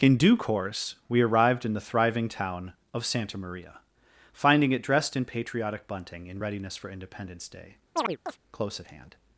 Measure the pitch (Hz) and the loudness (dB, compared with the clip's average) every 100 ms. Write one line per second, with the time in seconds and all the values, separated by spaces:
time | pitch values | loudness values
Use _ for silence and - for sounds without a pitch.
0 | 139 127 170 233 - 104 95 - - - | 6 6 6 4 2 -2 -2 -8 -10 -12
1 | _ 120 117 113 120 127 117 107 - 117 | _ 2 4 6 6 4 -2 -4 -2 2
2 | 117 117 113 - 95 90 90 - _ - | 2 2 -4 -4 -6 -6 -10 -16 _ -8
3 | - 120 104 101 92 90 82 - _ _ | -4 -4 -4 -8 -10 -12 -14 -20 _ _
4 | _ _ _ - 143 147 139 127 107 139 | _ _ _ 2 4 6 4 0 2 0
5 | - 135 123 117 117 117 107 104 - 98 | 2 -4 -4 -6 -4 -4 -4 -6 -8 -10
6 | 90 85 90 98 107 101 95 - 98 95 | -10 -14 -12 -6 -6 -6 -8 -10 -12 -12
7 | 92 - 95 87 - 90 85 _ _ 330 | -14 -12 -14 -14 -16 -18 -20 _ _ -4
8 | 226 156 - - _ - 101 - - 73 | -4 -6 -10 -16 _ -8 -6 -6 -16 -20
9 | 67 - _ | -20 -20 _